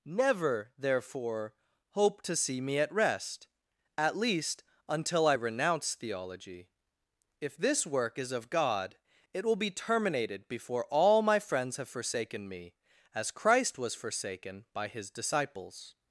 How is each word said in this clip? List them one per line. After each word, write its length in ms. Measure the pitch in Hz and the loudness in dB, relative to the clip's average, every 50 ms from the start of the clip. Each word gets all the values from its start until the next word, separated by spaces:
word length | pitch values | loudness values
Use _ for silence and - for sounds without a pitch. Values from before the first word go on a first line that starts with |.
| _ | _
Never, 680 | 143 170 220 262 277 254 185 165 143 123 107 104 117 _ | -4 0 2 4 4 2 2 2 2 2 0 -2 -8 _
therefore, 760 | - 131 139 131 127 - - - 135 120 117 113 110 107 110 _ _ _ _ _ _ _ _ | -4 0 2 2 2 0 -4 -8 -6 -4 -4 -4 -4 -6 -8 _ _ _ _ _ _ _ _
hope 320 | _ 202 208 202 202 - | _ 4 4 4 4 0
to 140 | - - 170 | -6 -4 -2
see 260 | 151 - - 131 127 | 0 0 -2 -2 -4
me 180 | 131 135 139 143 | -2 0 2 2
at 120 | 151 - | 0 2
rest, 560 | 160 208 220 156 107 95 - - - - - _ _ _ _ _ _ _ _ _ _ | 2 2 2 2 2 0 -4 -10 -12 -14 -16 _ _ _ _ _ _ _ _ _ _
at 200 | - 151 156 - | 0 0 2 2
least, 460 | 190 226 247 196 160 147 - - - _ _ _ _ _ | 2 0 0 0 0 -2 -4 -8 -8 _ _ _ _ _
until 400 | - 156 156 156 - 175 170 160 | -4 -4 -2 -2 0 2 4 6
I 60 | 156 | 6
renounce 640 | 139 120 117 117 110 117 143 170 170 151 - - - | 6 4 2 -2 -2 0 0 0 0 0 -2 -6 -6
theology. 760 | _ - 113 98 92 92 92 92 90 - 98 90 87 90 _ _ _ _ _ _ _ _ _ _ _ _ _ _ _ | _ -6 -6 -6 -6 -6 -8 -10 -12 -12 -14 -14 -16 -16 _ _ _ _ _ _ _ _ _ _ _ _ _ _ _
If 160 | 147 139 - | -8 -8 -4
this 280 | - 180 262 302 - - | -2 0 0 0 0 -2
work 320 | 180 139 131 120 113 _ | 0 0 0 0 0 _
is 140 | 139 131 123 | -6 -6 -4
of 180 | 131 120 113 _ | -4 -6 -4 _
God, 480 | - 165 156 127 107 98 92 95 - _ _ _ _ _ _ _ - | 0 2 2 2 0 0 -2 -4 -10 _ _ _ _ _ _ _ -6
it 120 | 185 196 | -2 2
will 100 | 220 226 | 2 2
be 160 | 185 214 202 | 2 0 -4
terminated 760 | 185 - - - 226 233 214 196 156 127 113 101 101 98 104 _ | -4 -6 -2 0 2 2 2 2 2 0 0 -2 -4 -10 -8 _
before 360 | 123 113 - - 123 123 117 | -10 -8 -6 -4 -4 -4 -2
all 360 | - 143 147 170 202 214 220 | 0 2 6 6 8 8 6
my 180 | 220 214 208 208 | 6 4 2 2
friends 380 | - - 160 131 127 127 123 | 2 0 -2 0 0 -2 -6
have 120 | - 131 - | -8 -10 -8
forsaken 580 | - 123 113 - - 120 113 - - 107 101 98 | -8 -8 -6 -4 -2 -4 -4 -4 -6 -10 -8 -10
me, 260 | 95 90 87 87 _ _ _ _ _ _ _ _ _ | -10 -12 -12 -14 _ _ _ _ _ _ _ _ _
as 180 | 110 110 - | -6 -6 -6
Christ 460 | - - - 208 240 262 247 - - | -8 0 4 4 4 4 2 -2 -4
was 180 | - 123 113 - | -4 -6 -6 -6
forsaken 720 | - - 110 - - - 101 95 92 - 95 95 98 107 _ _ | -6 -8 -8 -6 -6 -6 -6 -8 -8 -10 -12 -12 -12 -16 _ _
by 140 | 101 104 | -8 -8
his 240 | 104 - 117 101 92 | -6 -8 -10 -12 -10
disciples. 840 | _ 117 113 - 165 147 143 131 _ 95 90 90 - - - - _ _ _ _ | _ -8 -4 -2 0 0 -2 -2 _ -14 -14 -12 -14 -16 -18 -18 _ _ _ _